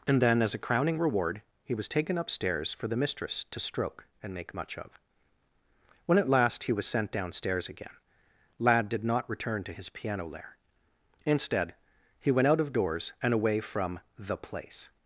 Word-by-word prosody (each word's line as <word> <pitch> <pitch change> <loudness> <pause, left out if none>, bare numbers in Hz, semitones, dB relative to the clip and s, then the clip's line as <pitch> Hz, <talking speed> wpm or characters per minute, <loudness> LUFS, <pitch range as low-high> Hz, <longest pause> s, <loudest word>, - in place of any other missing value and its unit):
And 135 -2 +5
then, 115 -1 +6
as 110 -2 +3
a - - -5
crowning 145 +7 +1
reward, 155 -9 0 0.2
he 125 - -3
was 105 -2 -1
taken 155 +4 0
upstairs 170 - 0
for 115 - -5
the 115 - -2
Mistress 145 +3 -1
to - - -7
stroke - - -2 0.2
and 100 -3 -8
make 85 -2 -9
much - - -7
of. - - -13 1.1
When 175 +3 +6
at 200 - +3
last 120 -3 +4
he - - -1
was 105 -3 +1
sent 110 -4 +1
downstairs 90 -2 -2
again, - - -13 0.7
Lad 115 -2 +5
did 115 -2 -3
not 115 +2 0
return 110 -5 -3
to 85 - -8
his 90 +2 -10
piano 100 -5 -5
lair. - - -13 0.7
Instead, 150 -2 +1 0.5
he 140 - +2
went 130 0 +5
out 155 +2 +6
of 145 -2 -2
doors 85 - -1
and 120 -1 +3
away 110 -1 +3
from 90 -5 -4 0.2
The - - -5
Place. - - -10
115 Hz, 185 wpm, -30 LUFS, 105-140 Hz, 1.1 s, then